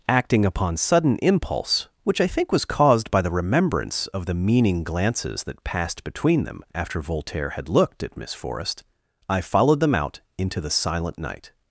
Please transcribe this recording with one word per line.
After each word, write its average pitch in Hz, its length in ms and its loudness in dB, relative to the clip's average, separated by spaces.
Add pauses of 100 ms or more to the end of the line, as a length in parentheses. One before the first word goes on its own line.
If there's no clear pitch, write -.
Acting 120 380 4
upon 90 320 0
sudden 160 440 4
impulse, - 680 0 (160)
which 196 180 0
I 185 60 2
think 349 240 -2
was - 140 0
caused 123 460 4
by 98 100 4
the 87 100 -2
remembrance 87 760 0
of 92 180 -6
the 87 80 -2
meaning 95 500 4
glances 80 600 -2
that - 200 -12
passed - 400 -6
between 147 400 0
them - 180 -10 (120)
after 87 260 -6
Voltaire 76 520 -6
had - 180 -10
looked 135 340 0
at - 140 -10
Miss - 160 -12
Forrest, - 500 -8 (460)
I 95 120 0
followed 135 380 2
them 147 160 2
out 73 260 -4 (160)
into 92 220 -4
the 76 120 -6
silent 85 460 -4
night. 64 340 -10 (180)